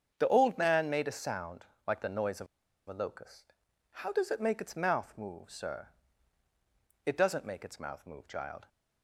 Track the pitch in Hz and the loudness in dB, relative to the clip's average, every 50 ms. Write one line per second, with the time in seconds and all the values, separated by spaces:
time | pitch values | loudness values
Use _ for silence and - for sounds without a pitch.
0 | _ _ _ _ 147 - 175 247 269 247 185 - 170 165 165 160 160 151 147 147 | _ _ _ _ 4 6 8 8 8 6 4 2 4 4 6 4 4 2 0 0
1 | 147 143 - - - 143 110 92 87 85 87 - - _ _ _ _ - 107 - | 0 -2 -6 -4 -4 -4 -4 -4 -4 -8 -10 -14 -18 _ _ _ _ -2 -2 0
2 | - 101 98 107 104 101 95 - 98 - _ _ _ _ _ _ _ - 95 98 | -2 -4 0 0 0 0 0 -4 -10 -14 _ _ _ _ _ _ _ -12 -4 -4
3 | 101 92 - - - - - - _ _ _ _ _ _ _ _ _ _ _ - | -4 -4 -4 -12 -20 -18 -20 -20 _ _ _ _ _ _ _ _ _ _ _ -8
4 | - 381 403 427 370 - 220 - 220 220 220 220 - - - 165 170 185 170 123 | -6 0 0 0 0 0 -2 0 0 0 0 -2 -6 -8 -4 -2 2 2 2 2
5 | 107 - - - 104 98 87 85 - - - - 101 85 67 - - - _ _ | 0 -6 -10 -8 -8 -8 -8 -10 -14 -16 -12 -6 -6 -6 -6 -6 -10 -16 _ _
6 | _ _ _ _ _ _ _ _ _ _ _ _ _ _ _ _ _ _ _ _ | _ _ _ _ _ _ _ _ _ _ _ _ _ _ _ _ _ _ _ _
7 | _ 147 - - - 190 - 147 - 107 95 90 - - - - 80 71 71 - | _ -2 4 4 4 4 4 -2 -4 -6 -8 -8 -10 -14 -12 -8 -8 -8 -8 -8
8 | - 85 78 69 - - - 85 71 73 78 - - _ _ _ _ _ _ _ | -12 -14 -14 -14 -14 -8 -8 -6 -6 -6 -10 -14 -16 _ _ _ _ _ _ _